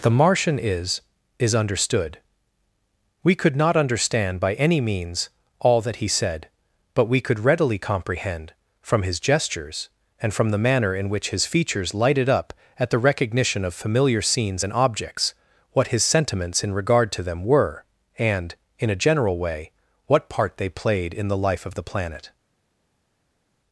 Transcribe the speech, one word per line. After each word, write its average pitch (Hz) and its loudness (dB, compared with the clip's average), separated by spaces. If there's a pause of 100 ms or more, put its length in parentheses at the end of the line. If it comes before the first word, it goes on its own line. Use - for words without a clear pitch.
The 120 2
Martian 151 4
Is 92 -4 (360)
Is 113 2
Understood. 101 0 (1040)
We 180 4
could 160 2
not 160 2
understand 113 0
by 98 2
any 156 2
means 90 -4 (300)
all 120 4
that 110 -6
he 107 -2
said, 87 -2 (480)
but 123 6
we 123 2
could 110 -2
readily 135 2
comprehend, 90 -6 (280)
from 110 0
his 90 -4
gestures, 87 -2 (300)
and 110 -2
from 113 2
the 104 0
manner 113 2
in 98 -4
which 101 -4
his 98 -2
features 107 -2
lighted 127 2
up 113 0 (280)
at 127 0
the 131 2
recognition 120 2
of 90 -2
familiar 113 2
scenes 98 -2
and 98 -4
objects, 117 -2 (400)
what 131 2
his 113 0
sentiments 95 0
in 104 -4
regard 104 2
to - -6
them 87 -6
were, 104 2 (340)
and, 98 -2 (220)
in 117 -2
a 95 -2
general 135 2
way, 80 -6 (340)
what 156 2
part 107 -2
they 98 -4
played 92 -2
in 104 -4
the 98 -2
life 95 0
of 92 -10
the 95 -6
planet. 85 -8 (1400)